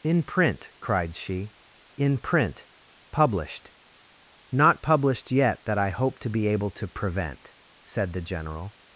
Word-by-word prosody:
"In 165 +2 +3
print!" - - +1
cried 85 -2 -1
she; 95 +4 -5 0.4
"In 140 -1 +2
print! - - 0 0.5
published!" 110 - +1 0.8
"Not 145 +4 +6
published 140 -7 +2
yet, 130 -3 +3
that 105 -1 -1
I 100 -1 +2
hope 130 +6 -1
to 120 - -5
be 110 -1 0
able 105 -1 0
to 105 +3 -7
prevent," 90 -7 -5 0.3
said 90 -4 -3
the 90 - -4
general. 85 +2 -7
105 Hz, 140 wpm, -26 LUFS, 90-130 Hz, 0.8 s, Not